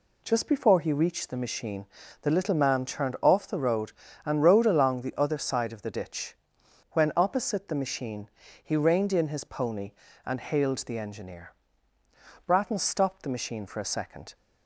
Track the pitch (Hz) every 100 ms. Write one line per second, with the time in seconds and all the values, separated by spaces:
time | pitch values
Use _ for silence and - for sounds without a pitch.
0 | _ _ - 226 - 285 226 180 156 143
1 | 170 - - 127 123 - 113 98 98 -
2 | - - 151 165 180 165 139 131 127 -
3 | 135 - 147 196 - 180 131 110 107 _
4 | - - 156 151 156 208 233 160 131 127
5 | 127 - 143 147 - 127 117 107 110 104
6 | 92 - - _ _ _ _ _ _ 165
7 | 156 - 196 262 - 196 - 147 135 -
8 | 117 104 101 _ - - _ 156 151 175
9 | 202 185 156 151 - - 120 107 101 _
10 | - - - 127 - 151 139 131 - 113
11 | 104 101 92 87 90 _ _ _ _ _
12 | _ _ - - - 180 208 208 - -
13 | 190 - 143 123 - 113 98 110 101 -
14 | 92 - - - _ _